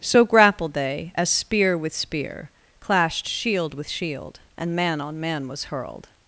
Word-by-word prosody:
So 240 Hz, -1 st, +6 dB
grappled 205 Hz, -8 st, +6 dB
they, 145 Hz, +5 st, -4 dB
as 175 Hz, -1 st, 0 dB
spear 190 Hz, -1 st, +3 dB
with 160 Hz, -1 st, -6 dB
spear 150 Hz, -1 st, -6 dB, 0.3 s
Clashed, 175 Hz, -5 st, +1 dB
shield 180 Hz, -, -2 dB
with 150 Hz, +1 st, -10 dB
shield, 150 Hz, -7 st, -7 dB, 0.2 s
and 170 Hz, +1 st, -5 dB
man 175 Hz, -3 st, 0 dB
on 150 Hz, +2 st, -8 dB
man 160 Hz, -4 st, -4 dB
was 135 Hz, +2 st, -7 dB
hurled. -, -, -10 dB
165 Hz, 160 wpm, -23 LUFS, 150-185 Hz, 0.3 s, So